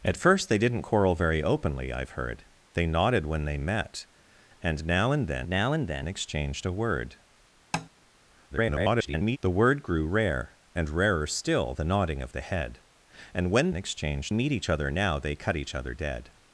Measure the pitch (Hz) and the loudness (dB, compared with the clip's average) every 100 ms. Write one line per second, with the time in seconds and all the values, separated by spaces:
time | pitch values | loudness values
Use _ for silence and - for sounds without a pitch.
0 | 110 - 170 190 - 107 120 117 - 107 | 0 4 4 4 4 2 4 0 2 4
1 | 95 85 82 80 76 147 87 67 64 62 | 4 4 2 2 2 0 0 -4 -6 -6
2 | 65 - 62 57 - _ _ - 85 82 | -6 -6 -6 -8 -14 _ _ -2 2 4
3 | 107 120 76 78 73 73 73 107 - - | 4 2 0 -2 -2 -2 -2 -2 -4 -10
4 | - _ _ - - - 87 76 80 87 | -16 _ _ -20 -20 -4 -2 -2 2 2
5 | 117 147 95 65 64 92 113 160 101 69 | 2 0 -2 -4 -2 0 0 0 -2 -4
6 | 78 98 - 76 71 71 92 90 113 73 | -6 -8 -6 -4 -2 -4 -4 -2 -2 -2
7 | 58 - _ _ _ _ _ - - _ | -4 -12 _ _ _ _ _ -8 -8 _
8 | _ _ _ - _ - 113 73 95 117 | _ _ _ -20 _ 0 0 2 2 2
9 | - 78 104 131 92 90 120 143 - 82 | 0 0 0 0 0 4 4 4 0 0
10 | 78 104 104 65 - - _ 90 78 80 | 2 2 2 0 -4 -14 _ -2 0 2
11 | 104 85 76 - - 156 64 65 78 101 | 2 2 0 -4 0 0 0 -2 0 2
12 | 87 69 65 - - 90 64 62 _ _ | 0 -2 -6 -8 -6 -4 -4 -10 _ _
13 | _ - - 90 90 110 175 120 - - | _ -20 -8 -2 2 4 2 -2 -6 -4
14 | 76 71 69 107 139 120 - 78 69 78 | -2 -2 -2 -2 0 -2 0 0 0 0
15 | 101 73 73 73 - 80 69 65 62 64 | 0 0 -4 -4 -2 -4 -4 -6 -8 -6
16 | 76 60 - - _ | -6 -6 -10 -20 _